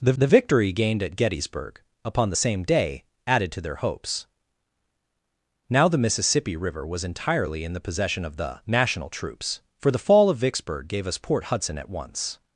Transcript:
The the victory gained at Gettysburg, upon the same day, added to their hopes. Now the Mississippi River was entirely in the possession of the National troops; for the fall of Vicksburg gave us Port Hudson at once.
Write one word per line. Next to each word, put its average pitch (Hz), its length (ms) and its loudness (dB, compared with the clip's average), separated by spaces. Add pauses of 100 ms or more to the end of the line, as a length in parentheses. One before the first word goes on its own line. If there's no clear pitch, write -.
The 127 140 4
the 135 100 4
victory 135 440 6
gained 110 320 0
at 90 140 -6
Gettysburg, 73 640 -2 (240)
upon 113 240 0
the 85 80 -2
same 95 300 0
day, 85 400 0 (220)
added 117 260 2
to 92 100 -8
their 76 140 -6
hopes. - 500 -6 (1400)
Now 139 180 6
the 160 140 2
Mississippi 110 520 0
River 78 320 -4
was 85 160 -4
entirely 87 600 -2
in 82 80 -6
the 87 80 -6
possession 92 460 -4
of 76 100 -10
the 76 300 -8
National 110 420 0
troops; - 540 -10 (160)
for 139 120 2
the 123 140 -4
fall 208 240 8
of 165 80 2
Vicksburg 82 520 -4
gave 98 200 -4
us 90 80 -4
Port - 280 -2
Hudson 85 340 -4
at 69 100 -10
once. - 520 -8 (160)